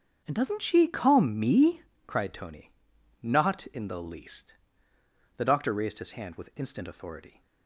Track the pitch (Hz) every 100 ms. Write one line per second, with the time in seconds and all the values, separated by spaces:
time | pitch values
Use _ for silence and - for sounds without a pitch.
0 | _ _ - 147 262 415 - 339 330 -
1 | 262 285 139 107 110 202 311 349 _ _
2 | - 120 101 - 87 76 - _ _ _
3 | _ _ 117 139 165 185 - 131 104 90
4 | 85 82 - - - _ _ _ _ _
5 | _ _ _ - 120 139 135 104 107 -
6 | - - 98 82 - - 135 - 87 -
7 | 90 78 - _ _ _